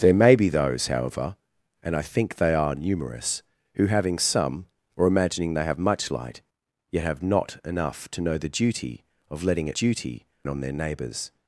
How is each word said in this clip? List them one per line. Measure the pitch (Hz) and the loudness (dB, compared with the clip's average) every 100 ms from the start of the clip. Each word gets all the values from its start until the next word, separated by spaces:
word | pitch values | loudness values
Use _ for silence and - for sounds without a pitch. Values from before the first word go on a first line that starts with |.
There | 92 | 8
may | 95 117 | 8 8
be | 127 98 | 8 6
those, | 76 69 62 - | 2 0 -2 -2
however, | 65 64 64 67 101 _ _ _ _ | -2 -2 -6 -8 -10 _ _ _ _
and | 85 | -4
I | 78 | -4
think | 71 - 110 - | -2 -2 -2 0
they | 82 | 2
are | 80 76 | 2 0
numerous, | 71 85 92 65 58 - - _ _ _ | -2 -2 -2 -4 -6 -6 -6 _ _ _
who, | - | 0
having | 98 107 92 85 | 2 2 2 0
some, | - - 69 73 92 _ _ - | 0 2 0 -4 -12 _ _ 2
or | |
imagining | 90 95 90 87 85 | 4 4 2 0 -2
they | 80 | -2
have | 80 73 | -2 0
much | 95 101 - | 0 0 -2
light, | 60 60 - _ _ _ _ _ | -6 -8 -14 _ _ _ _ _
yet | 87 | -4
have | 80 69 | -2 -4
not | 92 101 - - | 0 0 0 -10
enough | - 87 76 - - | -6 -4 -4 -6 -12
to | - | -4
know | 85 80 | -2 -2
the | 76 | -4
duty | - 120 - 64 57 _ _ _ | -2 -2 -2 -8 -12 _ _ _
of | 76 | -4
letting | 90 85 76 | -2 0 -2
it | |
duty | - 117 113 64 58 _ _ 69 | -2 -2 -2 -6 -10 _ _ -8
on | 69 | -6
their | 67 | -6
neighbours. | 71 78 71 62 55 - _ | -4 -4 -6 -8 -10 -14 _